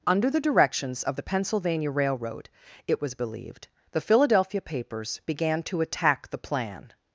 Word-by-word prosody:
Under 200 +8 +4
the 315 +2 +2
directions 135 - +3
of - - -3
the - - -5
Pennsylvania 185 -6 -1
Railroad, 135 -5 -2 0.4
it - - +1
was 145 -4 -4
believed, 120 -1 -8 0.2
the 160 - -1
Philadelphia 215 -5 +5
papers 115 - -6
began 160 +1 0
to 175 -1 -3
attack 155 -3 +1
the - - -6
plan. 115 -9 -6
155 Hz, 150 wpm, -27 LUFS, 125-190 Hz, 0.4 s, Philadelphia